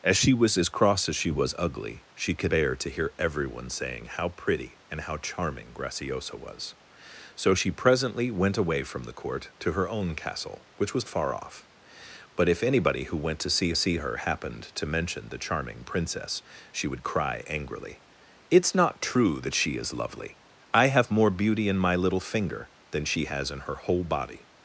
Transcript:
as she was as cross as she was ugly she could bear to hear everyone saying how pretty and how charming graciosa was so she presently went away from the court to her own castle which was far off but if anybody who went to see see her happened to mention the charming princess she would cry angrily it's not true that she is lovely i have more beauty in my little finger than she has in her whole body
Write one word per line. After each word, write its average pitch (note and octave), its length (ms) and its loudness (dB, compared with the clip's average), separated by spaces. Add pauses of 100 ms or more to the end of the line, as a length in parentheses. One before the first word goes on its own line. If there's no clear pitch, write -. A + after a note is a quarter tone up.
as F#2 140 4
she - 160 6
was A#2 240 6
as F2 120 2
cross G2+ 380 4
as D#2 80 -2
she - 140 -2
was C#2 300 0
ugly A#1 560 -4
she - 180 -2
could E2 200 0
bear D#2 280 2
to - 120 -6
hear D#2+ 300 -4
everyone C2+ 500 -2
saying A#1+ 380 -6
how F2 240 -4
pretty - 480 -4 (120)
and D#2 120 -8
how D#2 160 -6
charming C2 560 -6
graciosa C2 640 -6
was - 360 -12 (600)
so - 180 2
she F#2 180 2
presently B2+ 600 2
went G2 260 2
away E2 260 2
from C2 200 -8
the A#1 100 -12
court - 460 -6
to F2 140 -2
her F#2 140 0
own F#2+ 280 -2
castle - 500 -8 (140)
which - 160 0
was C3 120 -2
far C#2+ 280 -2
off - 340 -12 (680)
but F2 140 4
if F2 140 2
anybody E2 400 2
who - 140 -4
went D#2 240 -2
to - 120 0
see F2 240 2
see E2+ 200 2
her C#2 200 -4
happened C2 460 -4 (140)
to D#2+ 100 -4
mention D#2 420 -4
the - 160 -8
charming B1+ 400 -4
princess - 580 -4 (300)
she - 160 -4
would C2 140 -6
cry B1+ 440 -2
angrily D2 540 -8 (500)
it's F3+ 240 8
not - 280 2
true F2 400 2
that C#2 120 -4
she - 180 0
is A1+ 200 -4
lovely A1+ 460 -8 (340)
i A#2+ 140 6
have B2+ 320 4
more A2 120 8
beauty G#2 380 2
in F#2+ 80 4
my F2+ 200 4
little F#2 260 2
finger - 480 -4 (220)
than D2+ 120 -2
she D2+ 220 0
has C#2+ 240 -4
in C#2 180 -8
her C2+ 80 -6
whole F2+ 280 0
body C#2+ 420 -4 (180)